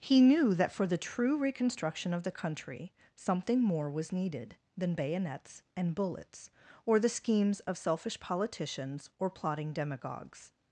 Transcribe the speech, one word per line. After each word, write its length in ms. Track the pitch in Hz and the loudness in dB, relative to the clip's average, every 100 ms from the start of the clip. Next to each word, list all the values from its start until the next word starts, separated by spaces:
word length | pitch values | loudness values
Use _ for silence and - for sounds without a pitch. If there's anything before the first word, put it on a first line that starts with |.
He 160 | - 262 | 6 8
knew 360 | 254 311 262 | 10 8 6
that 160 | 175 180 | 4 2
for 160 | - 190 | 2 0
the 100 | 170 | 0
true 400 | - - 247 294 | -2 -2 0 2
reconstruction 720 | 269 262 247 - 160 - 180 | -2 0 -2 0 -4 -4 -4
of 120 | 175 | -2
the 80 | 175 | -4
country 600 | - 170 151 - 131 175 _ - | -6 -6 -6 -10 -12 -14 _ -20
something 480 | - - 185 202 254 | -8 -2 -2 0 2
more 240 | 226 160 147 | 2 2 -2
was 240 | 147 160 | -4 -4
needed 440 | 185 190 139 120 - _ - | -4 -4 -6 -10 -16 _ -4
than 180 | 180 | -2
bayonets 680 | 165 143 175 175 135 - - _ - | -2 -2 -2 -4 -6 -12 -20 _ -4
and 180 | 175 | -2
bullets, 540 | 165 196 - - - - _ - - - | -2 -4 -4 -14 -20 -20 _ -20 -10 2
or 120 | 220 | 4
the 120 | 233 | 4
schemes 500 | - - 214 202 202 | 0 0 2 2 0
of 180 | - 180 | -4 -4
selfish 440 | 180 165 226 - | -2 -2 -4 -10
politicians 920 | - 180 220 - 151 - 135 143 - _ | -4 -2 -2 -4 -6 -6 -8 -8 -12 _
or 140 | 190 | -6
plotting 420 | - 160 151 151 | -2 -4 -2 -4
demagogues. 800 | 151 147 135 135 131 131 - - _ _ | -4 -4 -6 -8 -10 -12 -18 -20 _ _